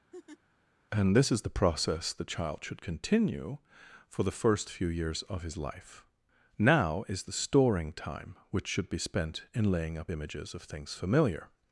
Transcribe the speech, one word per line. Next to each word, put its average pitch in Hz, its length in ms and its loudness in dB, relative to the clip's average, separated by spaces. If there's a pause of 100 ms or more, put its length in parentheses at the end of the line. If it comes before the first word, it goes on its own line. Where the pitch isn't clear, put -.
(920)
And 101 240 4
this 135 140 6
is 120 120 2
the - 80 -6
process 85 600 0
the - 120 -8
child 80 400 -6
should - 180 -10
continue 98 760 -2 (500)
for - 160 -2
the 92 80 2
first - 380 2
few - 180 -2
years 82 360 -2
of 90 200 -6
his 80 120 -8
life. - 500 -10 (520)
Now 107 500 4
is 98 140 -6
the - 100 -12
storing 101 600 4
time - 440 -10 (140)
which - 180 -2
should - 220 -2
be 87 80 -2
spent - 560 -4
in 107 160 2
laying 82 260 0
up 80 160 -6
images 76 440 -6
of 90 80 -10
things - 320 -10
familiar. 110 560 2 (220)